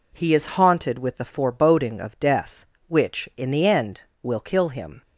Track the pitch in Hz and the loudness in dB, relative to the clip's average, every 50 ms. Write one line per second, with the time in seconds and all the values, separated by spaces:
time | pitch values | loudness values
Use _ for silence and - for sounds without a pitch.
0 | _ _ _ - 170 165 156 151 - - - - 190 185 175 165 - 135 120 127 | _ _ _ -4 0 2 2 2 2 0 2 4 4 4 4 2 0 -4 -4 -4
1 | 127 127 - - 127 - - - 135 127 120 _ 147 160 165 160 143 113 110 95 | -6 -6 -6 -6 -12 -10 -4 -2 -2 -2 0 _ 4 4 4 4 2 -4 -6 -8
2 | - 107 _ _ - 143 139 107 - - - - - _ _ _ _ _ 165 160 | -10 -12 _ _ 0 0 0 0 -2 -6 -18 -20 -20 _ _ _ _ _ 0 0
3 | 117 - - - - - _ - 127 127 139 147 170 208 208 156 117 104 92 - | 0 0 -4 -10 -12 -12 _ -8 -6 -4 -2 0 2 2 2 0 -2 -4 -10 -14
4 | - _ _ _ - 123 120 107 _ - - 185 180 160 123 127 90 78 - - | -20 _ _ _ -6 -4 -4 -4 _ -2 -2 -2 -2 -2 -6 -10 -12 -14 -16 -20
5 | _ _ _ | _ _ _